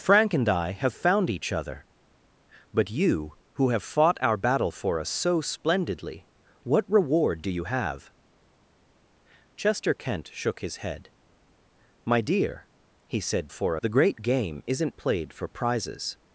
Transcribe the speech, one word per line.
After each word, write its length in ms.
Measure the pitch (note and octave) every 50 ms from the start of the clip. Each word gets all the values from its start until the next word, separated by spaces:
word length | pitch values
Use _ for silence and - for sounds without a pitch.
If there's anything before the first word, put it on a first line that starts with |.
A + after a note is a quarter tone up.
"Frank 320 | - - G3 G#3 A3 G#3 -
and 160 | C#3+ A#2+ G#2+
I 220 | F#2+ F2 E2+ F2
have 240 | G2 - C#3 B2+ -
found 340 | - - F3 F#3+ G#3+ F#3+ C3
each 220 | G2 E2+ - -
other. 340 | G2+ E2 D2 D2+ C#2 C#2+ - _ _ _ _ _ _ _ _ _ _ _ _ _ - - - _ -
But 160 | A2+ G#2 G2
you, 460 | G#2 C#3 F#3+ F#3 A2 D#2+ D2+ D2+ - _ _ _ _
who 160 | - C3+ B2+
have 140 | A#2+ G#2 -
fought 340 | - - D3+ D3+ E3+ F3 -
our 160 | C3 A#2+ A2
battle 360 | G2+ F#2+ A#2+ C3 C3+ G#2+ F2
for 280 | - - - G2 E2+ D#2+
us 120 | D#2 -
so 300 | - - - F3 F3+ E3
splendidly, 840 | D3 - - - - D#3 F3 F#3+ F3 A#2 F2+ D#2 - - - - - _ _ _ _ _ _ _ _
what 260 | B2 C#3 G3+ - -
reward 540 | G3 G#3 F3 B2+ C#3+ E3+ D#3+ G#2 E2+ E2 D#2
do 80 | F#2+
you 140 | F2+ F2 E2
have?" 440 | - B2 C3 A2 D#2+ C#2 C#2 - - _ _ _ _ _ _ _ _ _ _ _ _ _ _ _ _ _ _ _ _ _ _ _ _ - _ _ _ _
Chester 380 | - - G#3 G#3+ - - F3+ -
Kent 380 | - - C3+ A2 E2 D2 - -
shook 280 | - - A#2 - -
his 160 | - F2 -
head. 340 | - - F#2+ D2+ D#2 E2 - _ _ _ _ _ _ _ _ _ _ _ _ _ _ _ _ _ _ _
"My 160 | A2+ A#2+ A#2
dear," 520 | G#2+ A#2+ F3+ G#3 C#3+ D#2 - - - _ _ _ _ _ _ _ _
he 140 | _ - A2
said 280 | - - - F#2 D#2 C#2+
for, 280 | - - G2+ F2+ E2 D#2+
"the 80 | - A2
great 320 | G#2 B2+ D#3+ G3 - -
game 400 | G#2 A#2+ B2+ C3+ A2 E2+ D2+ D2 -
isn't 300 | - C3 C3+ E3 C#3 -
played 380 | - - C#3 A2 F2 D#2 D2+ -
for 140 | - F2 E2
prizes." 680 | _ - A#2+ A#2+ A#2+ A#2 - - A1+ - - - - _ _ _